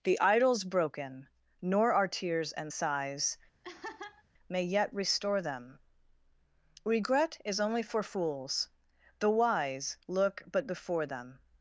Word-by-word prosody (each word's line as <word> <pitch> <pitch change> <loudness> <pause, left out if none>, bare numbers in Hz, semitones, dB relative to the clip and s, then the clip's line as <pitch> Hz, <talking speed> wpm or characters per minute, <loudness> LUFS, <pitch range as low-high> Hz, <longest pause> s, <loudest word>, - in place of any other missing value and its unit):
The 185 - +3
idols 235 0 +6
broken, 145 -7 -3 0.3
nor 205 +6 +3
our 200 -1 +4
tears 165 -4 -2
and 155 -1 -7
sighs, 140 -1 -1 1.1
May 180 0 -1
yet 200 +3 +1
restore 200 0 +1
them. 135 -5 -8 1.0
Regret 260 +9 +2
is 205 0 -1
only 225 +2 +1
for 220 0 -2
fools; 155 -9 -2 0.5
the 210 - +4
wise 205 - +1
Look 195 +2 +1
but 190 -2 -1
before 175 -3 -3
them. 130 -1 -11
185 Hz, 120 wpm, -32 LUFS, 145-210 Hz, 1.1 s, idols